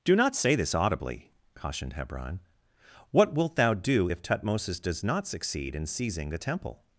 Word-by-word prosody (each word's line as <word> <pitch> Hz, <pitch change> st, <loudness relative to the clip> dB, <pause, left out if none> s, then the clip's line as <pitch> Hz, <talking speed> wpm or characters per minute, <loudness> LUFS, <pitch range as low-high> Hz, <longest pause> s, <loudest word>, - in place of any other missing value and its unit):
"Do 180 Hz, -, +7 dB
not 265 Hz, +5 st, +4 dB
say 135 Hz, -, +5 dB
this -, -, 0 dB
audibly," 65 Hz, -1 st, -1 dB, 0.2 s
cautioned 65 Hz, 0 st, -7 dB
Hebron. 65 Hz, +10 st, -8 dB, 0.7 s
"What 205 Hz, -2 st, +6 dB
wilt 165 Hz, +1 st, 0 dB
thou 115 Hz, -6 st, +5 dB
do 100 Hz, -2 st, +2 dB
if 85 Hz, 0 st, -4 dB
Tutmosis 105 Hz, 0 st, -1 dB
does 90 Hz, -2 st, -4 dB
not -, -, -1 dB
succeed 70 Hz, -1 st, -4 dB
in 75 Hz, +1 st, -5 dB
seizing 80 Hz, -4 st, -4 dB
the 80 Hz, -, -4 dB
temple?" -, -, -6 dB
90 Hz, 170 wpm, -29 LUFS, -, 0.7 s, Do